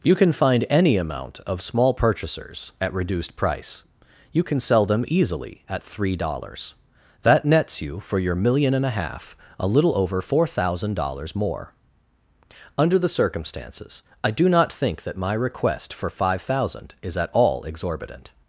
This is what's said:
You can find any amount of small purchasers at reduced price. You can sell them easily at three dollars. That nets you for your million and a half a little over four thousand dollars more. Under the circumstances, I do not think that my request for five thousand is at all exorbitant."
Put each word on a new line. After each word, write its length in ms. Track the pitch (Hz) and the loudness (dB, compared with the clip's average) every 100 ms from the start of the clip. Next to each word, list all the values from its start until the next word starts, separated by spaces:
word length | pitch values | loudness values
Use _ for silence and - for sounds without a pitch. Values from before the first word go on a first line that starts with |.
You 120 | - | 4
can 160 | 185 185 | 6 4
find 340 | 147 135 123 117 | 4 4 4 4
any 300 | 151 180 101 | 4 4 4
amount 440 | 80 69 64 - | 0 -6 -8 -12
of 200 | - 92 | -6 -6
small 320 | - 113 131 | -2 2 2
purchasers 760 | 123 117 101 92 - - - - _ | 4 0 0 -6 -10 -12 -14 -16 _
at 120 | 92 | -4
reduced 420 | 92 90 90 82 | -2 -2 -4 -4
price. 480 | - 92 73 - - _ _ - _ _ | -2 -2 -2 -8 -14 _ _ -20 _ _
You 100 | 156 | -2
can 180 | 175 143 | 0 -2
sell 280 | - 113 101 | 4 4 4
them 180 | 107 123 | 0 0
easily 560 | 175 120 78 62 - - | 0 0 -2 -8 -14 -10
at 140 | 95 | -10
three 320 | - - 98 | -8 -4 -2
dollars. 580 | 90 82 69 50 - - - _ _ _ _ | -2 -4 -4 -8 -12 -14 -14 _ _ _ _
That 240 | - 151 | 4 4
nets 380 | 147 156 - - | 4 2 2 -6
you 160 | 71 82 | -6 -10
for 180 | - 95 | -4 -2
your 160 | 90 | 0
million 400 | 87 113 135 139 | 2 2 2 2
and 120 | 131 | 0
a 40 | 135 | -2
half 460 | 107 82 - - - - - | -4 -6 -8 -16 -20 -20 -4
a 80 | 95 | 2
little 280 | 123 170 | 4 4
over 240 | 98 90 92 | 2 0 -2
four 280 | - 143 165 | 0 0 0
thousand 480 | - 90 87 104 | 0 -2 -2 -4
dollars 400 | 92 69 67 76 | -2 -4 -6 -8
more. 400 | 98 101 55 - _ _ _ _ _ _ _ _ - - - | -4 -4 -4 -10 _ _ _ _ _ _ _ _ -20 -8 0
Under 180 | 160 180 | 4 4
the 180 | 170 | 2
circumstances, 840 | - 101 85 78 - 60 - - - _ _ | 2 0 0 -8 -10 -12 -14 -12 -14 _ _
I 80 | 113 | -4
do 180 | 110 180 | 2 4
not 240 | 175 160 | 4 2
think 320 | - 127 80 | 0 -2 -2
that 140 | - 90 | -8 -4
my 160 | 92 | -2
request 580 | 110 127 - - - - | -2 -4 0 -2 -2 -8
for 180 | - 90 | -6 -8
five 300 | - 92 95 | 0 0 0
thousand 540 | - 135 110 - - - | -2 -2 -2 -6 -14 -12
is 160 | 95 85 | -6 -4
at 120 | 82 | 0
all 300 | 110 113 64 | 2 2 0
exorbitant." 680 | 76 80 90 78 - - - _ | -8 -6 -6 -6 -8 -14 -18 _